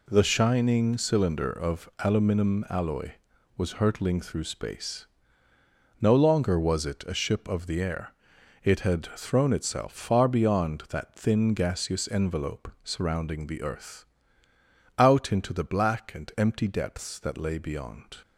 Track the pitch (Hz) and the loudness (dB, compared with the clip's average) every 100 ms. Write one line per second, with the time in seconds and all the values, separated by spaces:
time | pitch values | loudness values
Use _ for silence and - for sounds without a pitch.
0 | - 101 98 - 113 123 120 117 117 120 | 4 4 4 4 4 4 2 2 2 0
1 | - 110 92 76 67 - 85 82 - - | 0 2 2 0 -4 -2 -4 -4 -8 -4
2 | 101 107 104 104 104 98 - 92 85 69 | 0 2 4 2 2 0 -2 -4 -2 -4
3 | - - _ _ _ - 90 - 107 - | -8 -16 _ _ _ -6 -6 0 0 2
4 | 92 90 - 80 78 - 55 50 - - | -2 -2 -4 -8 -8 -8 -10 -8 -10 -12
5 | - _ _ _ _ _ _ _ _ _ | -18 _ _ _ _ _ _ _ _ _
6 | 107 127 156 156 123 87 80 80 76 71 | 4 6 6 4 2 2 2 0 -2 -8
7 | - - - 110 - 92 85 82 92 - | -8 -6 -2 -2 -2 -6 -4 -4 -4 -6
8 | - _ _ _ - _ 98 95 95 87 | -12 _ _ _ -20 _ 2 2 2 0
9 | - - - 127 139 98 - - - - | -4 -14 0 2 2 0 -2 -6 -10 -14
10 | - 120 127 123 110 101 82 78 - 78 | 2 4 4 4 4 2 0 -4 -6 -8
11 | - - - 107 110 104 87 90 - 92 | -8 -4 0 2 2 2 0 -2 -4 -4
12 | - 101 95 82 71 - - - - - | -2 0 0 -2 -6 -8 -16 -16 -12 -4
13 | 85 82 80 78 76 80 73 - - - | -2 -2 -4 -6 -8 -8 -8 -8 -14 -20
14 | _ _ _ _ _ _ _ _ _ - | _ _ _ _ _ _ _ _ _ 4
15 | 127 135 - 98 - 87 78 95 110 110 | 6 6 4 -2 0 -6 -2 0 0 -2
16 | - - - - 110 - 104 92 69 - | -10 -14 -10 0 0 0 -4 -2 -6 -10
17 | - - - - 80 80 78 76 64 55 | -14 -8 -8 -6 -4 -4 -6 -8 -8 -14
18 | - - _ | -18 -20 _